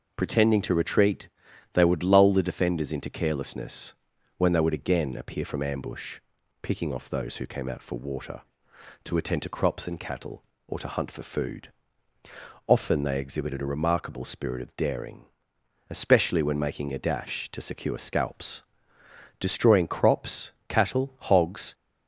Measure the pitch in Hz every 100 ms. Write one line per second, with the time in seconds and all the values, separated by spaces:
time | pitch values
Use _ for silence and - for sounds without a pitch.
0 | _ - 90 113 110 107 98 85 82 -
1 | 101 101 - _ - - _ - 87 87
2 | 87 98 101 95 87 - 87 85 71 73
3 | - - 78 73 65 62 57 - - _
4 | _ _ _ _ 90 85 80 76 - 87
5 | 71 57 - - 78 71 71 69 62 58
6 | - - _ _ _ _ - 101 80 64
7 | - 69 58 - 64 69 65 60 - 67
8 | 69 67 - - _ _ _ - - -
9 | - 85 - 80 - - 90 - - 85
10 | - 65 58 50 _ _ _ - - -
11 | 73 - - 76 64 52 - _ _ _
12 | _ _ - - - - - 120 - 78
13 | 71 67 69 76 71 69 69 71 82 85
14 | - 62 64 - 67 62 60 - 76 62
15 | 57 53 - _ _ _ _ _ _ -
16 | - 123 - 87 73 73 73 - 71 67
17 | 82 69 - - - - - - 76 60
18 | - - 64 - - - _ _ _ _
19 | - - - _ 95 - 117 101 85 -
20 | 110 139 - - - _ _ 113 98 131
21 | 135 _ - 95 85 98 - - _ _